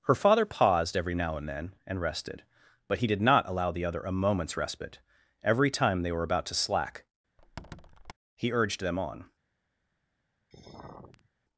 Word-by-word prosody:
Her - - +5
father 215 +2 +5
paused 85 - +3
every 85 0 -2
now 85 -3 -2
and 75 0 -9
then, 85 +6 -8
and 95 -1 -6
rested; 85 - -5 0.4
but - - -1
he 120 - +1
did 105 -2 0
not 135 +5 +6
allow 90 -1 -2
the 85 +1 -5
other 85 0 -4
a 95 - -7
moment's 95 -3 -1
respite. - - -6 0.4
Every 135 +7 +4
time 95 -9 +1
they 85 0 -3
were 85 0 -2
about 85 - -1
to - - -5
slack, - - -1 1.3
he 120 +1 -2
urged 110 -4 +1
them 90 -1 -3
on. 95 - -7
95 Hz, 155 wpm, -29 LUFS, 85-110 Hz, 1.3 s, not